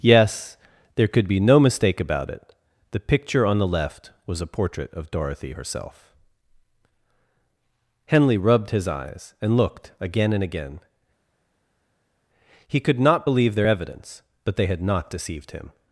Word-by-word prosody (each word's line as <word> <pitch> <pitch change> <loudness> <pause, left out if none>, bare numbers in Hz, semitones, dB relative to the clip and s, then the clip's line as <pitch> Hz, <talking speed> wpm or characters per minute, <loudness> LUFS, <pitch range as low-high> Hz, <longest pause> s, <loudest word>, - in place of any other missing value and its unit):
Yes, 115 -3 +5 0.4
there 110 - +4
could 110 -2 +1
be 95 0 +1
no 130 +9 +8
mistake 125 -9 +3
about - - -3
it; - - -16 0.3
the - - -5
picture - - +1
on 105 0 +2
the 100 - +1
left 80 -5 -5 0.2
was 85 -1 -6
a 85 - -6
portrait - - -5
of 80 0 -12
Dorothy 70 -4 -6
herself. - - -11 1.9
Henley 140 -8 +5
rubbed 110 +1 +3
his 105 -4 -1
eyes, 70 -1 -9
and 110 +2 +2
looked 120 -6 -1
again 105 +4 -1
and 100 -2 -1
again; 80 -5 -8 1.9
he 145 - -1
could 140 -2 0
not 155 +3 +4
believe 125 -6 +2
their 105 0 +2
evidence, 85 - -3 0.2
but - - -3
they - - +2
had 90 -2 -3
not 95 -2 -2
deceived 75 -3 -9
him. - - -15
100 Hz, 150 wpm, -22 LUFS, 85-120 Hz, 1.9 s, no